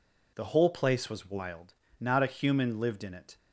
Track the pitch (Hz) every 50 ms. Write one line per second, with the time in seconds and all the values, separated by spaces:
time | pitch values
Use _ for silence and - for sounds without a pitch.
0 | _ _ _ _ _ _ _ - 107 - - 156 170 170 175 - - 135 131 117
1 | - - 110 101 - 87 98 98 92 90 85 82 87 - _ _ _ _ - _
2 | 117 123 127 135 139 131 - - - 143 139 135 131 120 113 107 117 120 107 95
3 | 104 98 90 90 - - - _ _ _